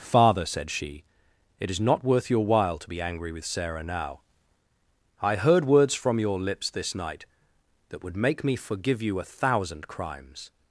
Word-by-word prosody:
"Father," 110 -8 +5
said - - -4
she, 75 0 -6 0.6
"it 100 - -5
is 95 - -3
not 110 +4 +3
worth 130 -1 +2
your 115 -3 +2
while 105 -7 +3
to - - -15
be 85 0 -8
angry 85 -1 -6
with 80 -1 -11
Sarah 80 -3 -4
now. 85 +1 -7 1.0
I 105 +1 +2
heard 165 - +5
words 140 0 +7
from 125 -4 0
your 100 -4 -1
lips 95 +1 -3
this - - -4
night - - -8 0.6
that - - -13
would 90 0 -10
make 135 +9 0
me 135 -2 +1
forgive 115 +2 -3
you 100 -4 -2
a - - -7
thousand 85 -5 -1
crimes. 70 -2 -11
100 Hz, 180 wpm, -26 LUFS, 85-120 Hz, 1.0 s, words